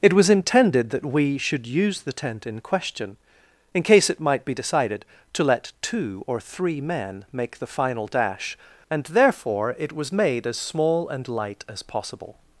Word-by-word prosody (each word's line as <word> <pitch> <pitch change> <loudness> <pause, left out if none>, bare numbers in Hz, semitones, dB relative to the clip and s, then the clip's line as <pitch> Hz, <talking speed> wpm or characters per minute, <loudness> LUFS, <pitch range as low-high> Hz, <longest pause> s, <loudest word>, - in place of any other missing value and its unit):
It 200 -2 +8
was 200 +1 +7
intended 190 - +5
that 150 - -4
we 145 0 +1
should 135 -2 -2
use 185 +9 0
the 135 - -7
tent 120 -7 -7
in 110 -1 -8
question, 115 - -4 0.6
in 180 - +1
case 210 -1 +8
it - - -2
might 140 -4 0
be - - -4
decided - - -1 0.3
to - - +1
let - - +1
two 95 0 -4
or 120 -2 -3
three 165 +4 -4
men 105 - -6
make 120 -2 -6
the - - -7
final 125 -6 -3
dash, - - -2 0.3
and 155 -2 -2
therefore 155 - +3
it 150 0 -6
was 150 +1 -6
made 190 - +1
as 120 - -3
small 165 +1 0
and 130 -2 -8
light 105 -4 -6
as - - -10
possible. - - -9
145 Hz, 180 wpm, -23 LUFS, 120-175 Hz, 0.6 s, It